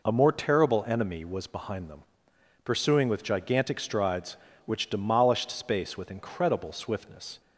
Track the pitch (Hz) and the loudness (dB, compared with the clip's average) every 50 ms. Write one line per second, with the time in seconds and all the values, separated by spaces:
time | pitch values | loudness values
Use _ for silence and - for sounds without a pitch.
0 | _ 107 113 120 139 156 151 - - - 147 156 160 131 117 107 98 120 113 117 | _ 2 4 6 6 4 4 2 0 2 4 6 6 6 4 0 2 0 -2 -2
1 | 110 95 87 82 80 85 92 95 90 - - 98 - - 101 95 90 78 73 73 | 0 -2 -4 -8 -8 -6 -6 -8 -8 -8 -10 -10 -8 -8 -8 -8 -8 -12 -14 -18
2 | - _ _ _ _ _ _ _ _ _ _ _ _ - 117 - - 147 147 147 | -20 _ _ _ _ _ _ _ _ _ _ _ _ -2 -2 0 2 4 4 4
3 | 135 120 107 98 - - 107 95 87 - 127 131 127 - 135 - - - - 107 | 4 2 0 -2 0 -2 -2 -2 0 2 2 2 2 0 -4 -6 -6 -4 -2 0
4 | 101 95 90 90 87 - - - - - - _ _ - 110 - - - - 101 | 0 0 0 -2 -6 -10 -16 -16 -20 -20 -20 _ _ -6 -4 -4 -4 -4 -4 -4
5 | 98 110 113 117 127 123 117 - - - - - - - 110 95 85 - - - | 0 2 4 6 6 6 4 2 -2 -8 -10 -12 -4 -2 -2 -2 -2 -6 -10 -12
6 | 90 - 95 95 - - - - 180 170 113 92 - 78 - - - - 110 98 | -12 -12 -12 -14 -14 -16 -4 -2 0 0 0 -2 -4 -10 -12 -10 -4 -4 -4 -4
7 | - - 80 85 - - - - _ _ _ | -4 -14 -20 -16 -16 -16 -16 -18 _ _ _